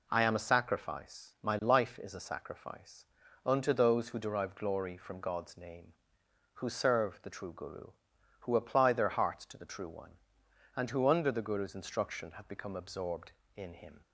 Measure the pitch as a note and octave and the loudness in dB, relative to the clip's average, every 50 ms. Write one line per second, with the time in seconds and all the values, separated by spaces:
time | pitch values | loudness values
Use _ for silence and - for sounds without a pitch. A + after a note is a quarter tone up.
0 | _ _ - A#2 A#2 A2+ A2 G#2+ - - B2+ B2 A#2 - G2+ - - - D2+ C#2 | _ _ 4 6 6 6 4 2 4 4 4 4 4 2 -2 -2 -2 -8 -8 -8
1 | - - - - - - _ _ - G#2 G#2+ G#2 G#2+ A#2 B2+ C3 A#2 - - - | -10 -14 -18 -18 -18 -20 _ _ -2 -2 0 0 4 6 6 6 6 2 -6 -12
2 | - - - F#2 - - - - _ - - - - - - - E2 - - - | -12 -12 -10 -12 -8 -8 -8 -8 _ -12 -14 -12 -10 -12 -12 -12 -16 -20 -20 -20
3 | - _ _ _ _ - - _ _ B2 C3 C#3 B2+ D3 C3+ - A#2+ A#2 A#2 A#2+ | -20 _ _ _ _ -20 -20 _ _ 2 2 2 2 2 4 6 6 6 6 4
4 | A#2 - - A#2 G#2+ G#2+ G#2 G2+ G2 G2 G2 - G#2+ G2+ G2 G2 F#2+ F#2 F2+ F2+ | 0 -2 -6 -4 -4 -2 -2 -2 -2 -2 -4 -4 -2 -2 0 0 -2 -4 -8 -10
5 | - - F#2 F#2 F#2 F#2 F2+ E2+ F2 - - - F2 F2 E2+ F2 E2+ D#2+ - _ | -12 -12 -10 -6 -4 -4 -4 -4 -6 -8 -16 -16 -14 -14 -14 -16 -18 -20 -20 _
6 | _ _ _ _ _ _ _ _ _ _ _ - B2+ A#2+ - - - C3 A#2+ A#2 | _ _ _ _ _ _ _ _ _ _ _ -6 -6 -6 -4 0 2 2 4 2
7 | G#2+ G2 - - - F2 - - G2+ F2 E2 - - D2 D2+ - - - - _ | 2 -2 -4 -10 -14 -14 -12 -10 -10 -10 -8 -10 -10 -10 -10 -12 -14 -16 -18 _
8 | _ _ _ _ _ _ _ _ - - A#2 A2+ A#2 - - C3+ C3 B2+ A#2+ A#2 | _ _ _ _ _ _ _ _ -4 0 0 0 0 2 4 4 6 6 4 4
9 | G#2+ F#2+ - A#2+ G#2 F2 - - - _ - - F2 - - - F#2+ E2 E2 D#2+ | 2 0 2 0 0 0 -2 -6 -16 _ -16 -16 -14 -12 -10 -8 -8 -8 -10 -12
10 | D2+ E2 E2 _ _ _ _ _ _ _ _ _ _ _ _ - B2+ A2+ C3+ C3+ | -16 -18 -20 _ _ _ _ _ _ _ _ _ _ _ _ -4 -4 -2 0 4
11 | B2+ C3+ D#3 E3+ D#3 C#3+ A#2+ A#2 G#2+ A2 G#2 G2+ G2 F#2 - G2 F2+ - - A2+ | 6 6 6 6 4 2 0 0 -2 0 -2 -2 -2 -4 -6 -10 -10 -4 -2 -2
12 | G2+ - - - - E2+ - - G#2+ - G2+ - - G#2 F#2+ F#2 F2+ - - F#2+ | -2 -2 -4 -10 -10 -12 -12 -14 -12 -10 -12 -8 -8 -6 -8 -8 -8 -8 -6 -6
13 | F#2 F2 E2+ D#2+ - - - _ _ _ _ G#2 G2 F2 E2+ - - D#2 D2 E2+ | -4 -4 -4 -6 -8 -18 -20 _ _ _ _ -12 -10 -10 -12 -14 -16 -18 -18 -20
14 | _ _ | _ _